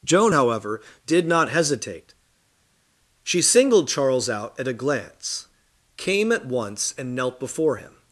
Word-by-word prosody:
Joan 205 Hz, +7 st, +4 dB
however 110 Hz, -, +1 dB, 0.2 s
did 165 Hz, +2 st, +2 dB
not 165 Hz, -1 st, +3 dB
hesitate. 145 Hz, -8 st, -2 dB, 1.1 s
She 175 Hz, -, +1 dB
singled 240 Hz, -, +6 dB
Charles 130 Hz, -4 st, +1 dB
out 105 Hz, +2 st, -7 dB
at 130 Hz, -, -6 dB
a 130 Hz, -, -2 dB
glance, 130 Hz, -2 st, -5 dB, 0.5 s
came 205 Hz, +4 st, 0 dB
at 230 Hz, -, 0 dB
once 105 Hz, -5 st, -3 dB
and 125 Hz, -2 st, -8 dB
knelt 125 Hz, 0 st, -4 dB
before 155 Hz, +4 st, -2 dB
him. -, -, -18 dB
135 Hz, 140 wpm, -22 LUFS, 125-170 Hz, 1.1 s, singled